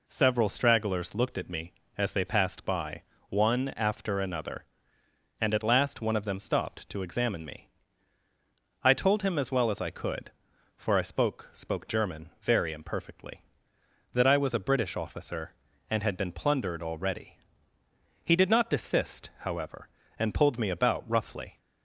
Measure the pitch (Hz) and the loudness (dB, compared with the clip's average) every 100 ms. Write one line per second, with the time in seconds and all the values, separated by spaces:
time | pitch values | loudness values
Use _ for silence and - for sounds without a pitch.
0 | _ - 131 123 104 - 120 113 104 92 | _ 2 4 4 0 4 4 4 2 -2
1 | 85 104 123 - 87 82 85 _ _ - | -2 -2 -2 -2 -6 -8 -8 _ _ -4
2 | 101 98 92 104 92 - - 90 76 80 | -2 0 0 2 2 -2 -2 -2 -2 -8
3 | _ _ _ 101 107 123 135 - 107 - | _ _ _ 2 2 2 -2 0 -2 -2
4 | - 98 95 85 - - _ _ _ _ | -4 -2 -2 -4 -6 -10 _ _ _ _
5 | _ _ _ _ 107 104 110 123 139 - | _ _ _ _ 0 0 2 2 2 -2
6 | 110 110 107 98 - 139 80 - - 101 | 0 0 0 -4 0 -2 -2 -10 -8 -6
7 | 92 123 120 87 78 - _ _ _ _ | -4 -2 -2 -2 -8 -14 _ _ _ _
8 | _ _ _ _ _ _ _ _ 127 135 | _ _ _ _ _ _ _ _ 4 4
9 | 190 208 196 165 131 127 117 101 85 - | 2 2 0 -2 0 2 2 0 -4 -4
10 | 101 76 - _ _ _ _ _ - 98 | -4 -4 -8 _ _ _ _ _ 2 2
11 | 92 - 117 - - - - 95 - 110 | 2 0 -2 -2 -20 -16 -4 -4 -2 -2
12 | 101 78 80 _ - 113 85 78 - 98 | -2 -4 -12 _ 2 2 2 -6 -6 -6
13 | - - - - _ _ _ _ _ _ | -6 -14 -14 -14 _ _ _ _ _ _
14 | _ 123 127 143 139 113 95 135 98 - | _ 2 4 4 2 0 0 0 0 -4
15 | 80 - - 85 80 _ _ _ _ 110 | -6 -8 -6 -6 -6 _ _ _ _ 0
16 | 107 92 92 - 143 143 98 85 85 80 | 0 0 -4 -2 0 0 -2 -4 -6 -2
17 | 95 87 - _ _ _ _ _ _ _ | -2 -4 -10 _ _ _ _ _ _ _
18 | _ _ - 165 185 226 - 135 - 123 | _ _ 2 2 4 2 2 -2 0 0
19 | - - - - 95 87 78 - - _ | 0 -10 -16 -8 -4 -4 -4 -10 -18 _
20 | _ _ 113 - 143 120 104 87 123 85 | _ _ -2 4 2 2 -2 2 2 2
21 | 110 113 - - 65 _ _ _ | 0 -2 -2 -10 -12 _ _ _